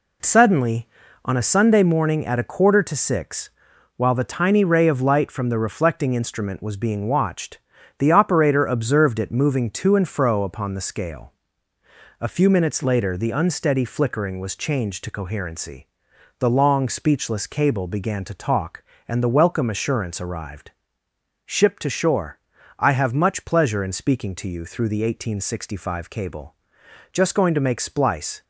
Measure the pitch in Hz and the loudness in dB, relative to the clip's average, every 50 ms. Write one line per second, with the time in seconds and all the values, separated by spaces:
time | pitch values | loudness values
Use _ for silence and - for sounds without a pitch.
0 | _ _ _ _ - - - 220 240 214 175 143 123 117 113 117 - _ _ _ | _ _ _ _ -6 2 6 6 6 8 6 2 2 0 -2 -4 -6 _ _ _
1 | - _ - _ _ - 127 123 117 - - 190 214 233 220 208 190 170 165 160 | -20 _ -20 _ _ -2 0 0 0 2 2 4 6 6 6 6 6 4 4 2
2 | 156 156 156 156 - - 123 120 117 - - - 185 202 196 208 185 - 151 127 | 2 0 0 -2 -2 -2 -2 -2 -2 -4 0 2 4 4 4 4 2 0 -6 -6
3 | - - 127 90 78 _ - - - - _ _ _ _ _ _ _ _ _ - | -4 -2 -2 -4 -4 _ -12 -14 -14 -14 _ _ _ _ _ _ _ _ _ -2
4 | 123 127 123 123 123 - - - 175 190 202 208 202 170 170 165 165 165 147 127 | 0 0 2 0 -2 -4 -2 0 2 4 4 4 4 4 4 4 4 4 2 2
5 | 127 135 139 147 147 - - - 127 120 117 110 113 107 - - 156 165 160 _ | 2 2 2 2 2 -2 -4 -4 -2 0 0 0 -2 -2 -2 0 0 0 2 _
6 | 156 131 127 120 117 - - - 104 101 95 - - 107 104 98 117 113 107 101 | -2 -2 0 -2 -4 -4 -4 -6 -4 -4 -6 -6 -8 -8 -6 -4 -4 -4 -2 -2
7 | 101 110 135 147 117 90 85 - - - - - _ _ _ - - - _ _ | -2 -2 0 0 0 -2 -4 -10 -14 -14 -16 -20 _ _ _ -20 -20 -20 _ _
8 | 135 147 165 190 208 - 190 160 151 147 139 143 143 85 123 117 110 113 139 151 | 2 4 4 4 4 4 4 4 4 4 4 2 2 0 0 -2 0 2 4 4
9 | 156 139 113 110 104 - - 123 143 147 131 131 120 107 - - - 190 202 202 | 4 4 2 -2 -4 -2 0 0 0 2 2 0 -2 -2 -6 -2 2 2 2 2
10 | 190 - - - 139 123 110 104 101 92 - 110 104 101 98 95 - - - - | 2 -2 0 0 0 2 2 0 -2 -4 -4 -6 -6 -4 -4 -6 -8 -8 -6 -6
11 | 95 85 76 62 57 64 _ _ _ _ _ _ _ _ _ _ _ _ _ - | -6 -6 -8 -12 -16 -20 _ _ _ _ _ _ _ _ _ _ _ _ _ -20
12 | - - _ _ - 117 - - 185 196 190 180 165 151 - - - 131 127 123 | -20 -20 _ _ -8 -6 0 2 4 4 4 4 2 0 -2 -2 0 2 2 2
13 | 104 95 90 92 110 113 104 139 165 180 - - - 156 135 135 127 - - - | 0 0 -2 -2 -4 -2 -2 0 -2 -2 -2 -2 -2 0 0 0 -2 -4 -2 -2
14 | 147 135 - 113 104 95 92 92 92 95 - - - - 147 135 117 104 92 - | -2 -2 -2 -4 -6 -6 -6 -6 -8 -8 -8 -8 -6 -4 -2 -2 -2 -4 -6 -8
15 | - - - 104 92 87 110 104 92 82 82 - - 85 69 65 - _ _ _ | -10 -10 -8 -8 -6 -6 -6 -6 -6 -6 -8 -10 -10 -12 -12 -16 -20 _ _ _
16 | _ _ _ _ - _ _ _ 127 120 120 135 139 143 139 135 135 123 - - | _ _ _ _ -20 _ _ _ 0 2 2 4 4 4 2 2 0 -4 -4 -2
17 | _ 156 147 135 - - 113 101 - - - 147 151 147 120 101 92 87 98 104 | _ 0 0 0 -2 -6 -6 -6 -6 -8 -4 0 0 0 0 -2 -4 -4 -4 -4
18 | 95 110 104 101 95 - 98 - - - 135 107 82 80 - - _ _ _ _ | -4 -4 -4 -6 -6 -10 -12 -10 -4 -2 -2 -2 -2 -4 -12 -20 _ _ _ _
19 | _ - 120 120 120 120 117 143 165 175 - - 131 113 101 - - - 135 117 | _ -4 -2 0 0 2 4 4 4 4 2 -2 -2 -2 -2 -4 -4 -2 -2 -2
20 | 95 87 82 - 90 90 90 82 78 71 73 71 - - _ _ _ _ _ _ | -2 -4 -6 -8 -8 -6 -6 -8 -8 -10 -14 -16 -20 -20 _ _ _ _ _ _
21 | _ _ _ _ _ _ _ _ _ - - - 202 202 - _ - 143 - - | _ _ _ _ _ _ _ _ _ -8 2 2 2 2 2 _ -6 -6 -4 0
22 | - 165 143 104 82 73 - _ _ _ _ _ - - - - - 139 139 127 | 0 0 0 0 -2 -6 -12 _ _ _ _ _ -20 -20 -6 0 2 2 4 2
23 | 139 120 117 143 170 196 - - _ - 170 165 156 120 107 101 98 95 92 - | 0 0 2 2 0 0 0 -4 _ 0 2 2 2 2 0 -2 -4 -4 -6 -4
24 | - - 135 - - 98 92 - - 98 87 85 85 - - - 117 107 107 104 | -2 -2 -2 -2 -2 -8 -8 -8 -8 -8 -6 -8 -10 -10 -4 -4 -2 -2 0 -2
25 | 110 117 117 _ - 117 107 101 - - 120 - - - 104 92 - 95 87 85 | -2 -2 -4 _ -6 -6 -6 -4 -6 -6 -8 -8 -8 -10 -10 -8 -6 -6 -6 -6
26 | 82 - - 113 98 85 73 78 71 - _ _ _ _ _ _ _ - - - | -8 -10 -8 -8 -8 -6 -8 -10 -14 -14 _ _ _ _ _ _ _ -20 -20 -20
27 | - _ _ - 185 180 - 208 190 175 160 151 135 131 120 - - - _ 143 | -20 _ _ 0 0 2 2 2 2 2 2 2 0 0 0 -2 -6 -6 _ 0
28 | 135 117 87 76 - - - - _ | 0 0 0 -2 -8 -12 -12 -12 _